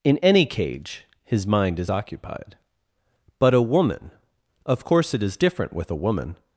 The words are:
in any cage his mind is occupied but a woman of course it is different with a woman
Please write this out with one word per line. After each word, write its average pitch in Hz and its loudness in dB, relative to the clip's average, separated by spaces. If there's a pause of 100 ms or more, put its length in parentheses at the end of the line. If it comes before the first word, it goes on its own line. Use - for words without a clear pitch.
in 143 4
any 185 4
cage 73 -8 (180)
his 101 -2
mind 98 0
is 90 -4
occupied - -8 (800)
but 131 4
a 123 6
woman 120 0 (520)
of 131 -2
course 170 2
it 107 -2
is 98 -2
different 175 -2
with 82 -8
a 82 -4
woman 85 -4 (180)